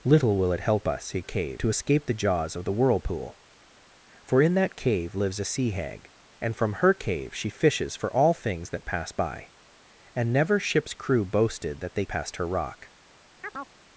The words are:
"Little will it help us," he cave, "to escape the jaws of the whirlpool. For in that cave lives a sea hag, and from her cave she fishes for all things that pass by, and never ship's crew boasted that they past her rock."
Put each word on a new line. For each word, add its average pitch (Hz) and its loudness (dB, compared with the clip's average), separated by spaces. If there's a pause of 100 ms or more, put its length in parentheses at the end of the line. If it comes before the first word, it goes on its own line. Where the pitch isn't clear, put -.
"Little 127 6
will 92 4
it 85 0
help 107 2
us," - -4
he 95 -2
cave, 78 -6
"to 113 2
escape 143 2
the 110 -2
jaws 85 0
of 90 -8
the 98 -2
whirlpool. 95 0 (840)
For 131 4
in 175 4
that 190 0
cave 90 0
lives 98 -2
a 101 -4
sea 127 -2
hag, 80 -8 (300)
and 113 -4
from 107 0
her 185 4
cave 76 -4
she - -6
fishes 101 0
for - -4
all 156 4
things 87 -6
that 87 -6
pass 85 -6
by, 80 -6 (600)
and 120 0
never 165 2
ship's - -2
crew 117 2
boasted 98 0
that 90 -8
they 101 -2
past - -6
her 87 -2
rock." 85 -4 (1040)